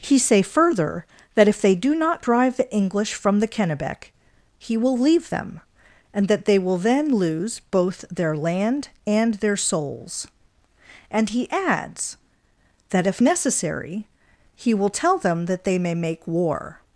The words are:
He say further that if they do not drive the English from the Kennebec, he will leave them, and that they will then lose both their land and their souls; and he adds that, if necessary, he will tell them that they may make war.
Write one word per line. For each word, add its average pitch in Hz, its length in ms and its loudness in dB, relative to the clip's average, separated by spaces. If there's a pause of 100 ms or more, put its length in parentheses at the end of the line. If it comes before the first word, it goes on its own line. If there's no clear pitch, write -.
He 277 160 4
say 220 240 4
further 190 640 0 (300)
that 208 120 8
if 208 140 0
they 190 140 4
do 262 200 0
not 320 280 -2
drive 247 360 2
the - 160 -2
English 208 400 0
from 208 280 2
the 220 60 0
Kennebec, 160 640 -4 (460)
he - 200 -6
will 247 200 0
leave 302 320 2
them, - 320 -8 (520)
and 202 160 0
that 202 160 2
they 202 120 4
will 185 200 0
then 262 380 2
lose 175 460 -2 (100)
both 185 380 0
their 165 260 -2
land 190 540 -2 (160)
and 220 300 0
their 208 220 0
souls; 143 680 -6 (840)
and 214 180 0
he 240 220 -4
adds 277 640 -4 (760)
that, 180 160 0
if 190 140 -2
necessary, 214 880 -2 (480)
he - 180 0
will 202 160 2
tell 349 300 0
them 170 280 -2
that 180 180 -4
they 185 140 0
may 175 160 -2
make 165 320 -6
war. 165 540 -4 (140)